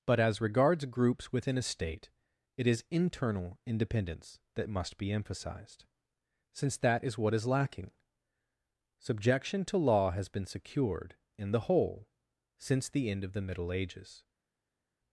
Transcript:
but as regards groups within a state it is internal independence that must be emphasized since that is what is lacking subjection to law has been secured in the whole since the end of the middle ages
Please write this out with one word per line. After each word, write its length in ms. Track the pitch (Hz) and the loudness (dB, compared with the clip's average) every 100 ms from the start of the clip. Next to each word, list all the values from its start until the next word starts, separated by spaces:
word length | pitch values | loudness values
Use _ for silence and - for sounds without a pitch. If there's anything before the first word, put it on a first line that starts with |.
but 140 | - 117 | 2 4
as 220 | 113 101 | 4 2
regards 440 | 110 110 143 175 | 0 4 4 4
groups 460 | 139 120 123 - - | -2 2 2 2 -4
within 260 | 123 139 127 | -2 0 -2
a 40 | |
state 480 | - - 82 - - _ _ _ _ - | -2 -4 -6 -6 -14 _ _ _ _ 0
it 100 | 120 | 2
is 180 | 113 - | 2 0
internal 680 | 165 175 - 120 101 87 - | 0 0 0 -2 -2 -4 -10
independence 760 | - 113 110 113 87 80 - - _ | -4 -2 0 0 -2 -6 -12 -20 _
that 140 | - 107 | -6 -4
must 280 | 98 85 - | -4 -4 -4
be 140 | 98 | -2
emphasized 720 | 107 104 95 87 85 104 - _ _ _ _ _ _ _ | -2 -4 -8 -8 -10 -16 -20 _ _ _ _ _ _ _
since 260 | - 143 - | -4 -4 2
that 260 | 123 117 | 2 2
is 140 | 127 113 | -2 0
what 160 | 107 | 2
is 140 | 110 117 | 2 2
lacking 440 | 135 139 - 95 _ _ _ _ _ _ _ _ _ _ _ | 2 0 -4 -14 _ _ _ _ _ _ _ _ _ _ _
subjection 680 | - 110 107 131 - 196 | -6 0 2 2 0 -4
to 120 | 180 196 | 0 2
law 320 | 139 107 95 | 4 4 4
has 180 | 87 95 | 0 -4
been 180 | 101 | -6
secured 720 | 95 101 - 147 123 87 - - _ - | -8 -10 -6 -2 0 -2 -8 -18 _ -8
in 140 | 101 | 0
the 100 | 113 | 0
whole 480 | - 180 107 90 - _ _ _ _ _ | 4 2 2 -4 -18 _ _ _ _ _
since 320 | - 135 - | -2 -2 0
the 200 | 147 117 | -2 -2
end 120 | 98 | -2
of 100 | 95 | -4
the 80 | 101 | -4
middle 300 | 95 92 87 | -4 -4 -2
ages 540 | 92 92 - - - _ _ _ _ _ _ _ _ _ | -2 -4 -8 -18 -20 _ _ _ _ _ _ _ _ _